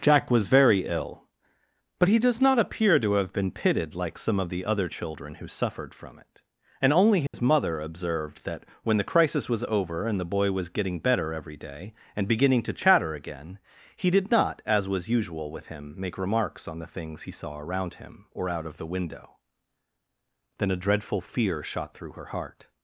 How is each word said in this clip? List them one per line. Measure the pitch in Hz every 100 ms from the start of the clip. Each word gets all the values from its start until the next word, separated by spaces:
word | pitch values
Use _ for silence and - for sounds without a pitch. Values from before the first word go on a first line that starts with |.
Jack | - 147 -
was | 120 95
very | 135 135 98 -
ill, | 85 71 76 _ _ _ _ _ _ _ _
but | 180
he | 220
does | 247 240
not | 269 254
appear | - - 220 156
to | 110
have | 101 95
been | - 95
pitted | - - 107 78
like | 90 87 -
some | - 101
of | 90
the | 90
other | 92 104 90
children | - 82 76 76 76
who | 80
suffered | - 113 - 73
from | - 67 62
it, | _ _ _ _ _ _
and | 135
only | 151 214 196
his | 135 -
mother | 123 151 92 80
observed | 80 85 87 82 78 - -
that | 82 - -
when | 117 107
the |
crisis | 98 165 160 147 123
was | 113
over | 110 107 85 85 110
and | 101
the |
boy | 87 98 101
was | 95 90
getting | - 95 87
better | 127 113 80
every | 80 78 78
day, | 73 71 101 _ - -
and | 101
beginning | 113 135 127
to | -
chatter | 90 190 180 82
again, | 78 80 69 78 95 _ _ -
he | _ 180
did | 190 185
not, | 226 90 82
as | - 107 95
was | 95 87
usual | 120 87 82 76
with | 78 -
him, | 76 73 82
make | 92 90
remarks | 95 113 95 - -
on | 80
the | 82
things | 92 80 76
he | -
saw | - 78 73
around | 76 92 92
him | - - - _
or | - 90
out | 85
of | 80 78
the | 82
window. | 92 87 - - _ _ _ _ _ _ _ _ _ _ _ _ -
Then | 98
a | 92
dreadful | 90 104 - 101
fear | - - 107 78
shot | 73 - 76
through | - 82
her | 76 76
heart. | 92 73 _ - _